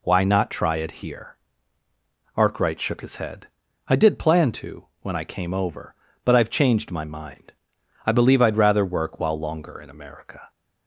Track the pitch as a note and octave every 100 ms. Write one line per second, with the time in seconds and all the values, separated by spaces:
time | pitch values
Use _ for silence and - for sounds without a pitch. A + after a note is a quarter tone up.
0 | - F2+ F#2+ G2+ A2 - E2 D#2+ D#2 -
1 | E2+ C#2 - _ _ _ _ _ _ _
2 | _ _ _ - G#2+ - F2 D#2+ - E2+
3 | - - D2+ D#2+ - _ _ _ - C3
4 | G3+ C3 - F3 C#3+ - F2+ D#2+ _ _
5 | G2 E2+ D#2+ - F2 F#2+ F2+ D2 - _
6 | _ _ - B2 A2 - C3+ A2 - E2
7 | D#2 D2+ D2+ - - _ _ _ _ _
8 | - A#2 B2 C3+ A#2 G#2+ G#2 G#2 F#2+ E2+
9 | D#2+ - D#2+ D#2 D#2 D#2+ D2+ D2+ D2 D2+
10 | D2+ - - - - _ _ _